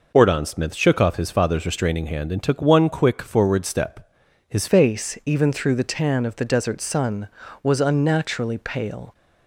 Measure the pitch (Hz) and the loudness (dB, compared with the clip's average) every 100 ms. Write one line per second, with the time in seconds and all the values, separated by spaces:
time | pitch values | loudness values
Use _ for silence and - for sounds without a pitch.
0 | _ 135 104 80 76 - 78 - 175 170 | _ 4 6 4 -2 -4 -6 2 2 4
1 | 87 - 85 - 85 80 85 - 87 82 | 2 0 -2 0 0 0 -4 -2 -2 -2
2 | 76 78 76 95 - 139 147 160 160 - | -4 -6 -6 -4 -4 0 4 4 4 2
3 | 135 - - 117 98 98 90 - - - | 0 0 -2 2 2 2 -2 -4 -6 -8
4 | - _ _ _ _ 107 - 190 135 107 | -20 _ _ _ _ -6 2 4 4 2
5 | - - - 147 147 139 143 123 127 - | -8 -8 -4 0 0 0 -2 -2 -2 -2
6 | 156 131 120 - 120 123 117 107 - 156 | -2 0 -2 -4 -2 0 -2 -6 -4 -2
7 | 123 101 104 - - - 135 135 143 147 | -2 -4 -10 -16 -20 -6 -2 2 2 2
8 | 147 160 - - 117 113 - 123 107 113 | 2 0 -2 -4 -4 -6 -6 -6 -6 -8
9 | 117 _ _ _ | -14 _ _ _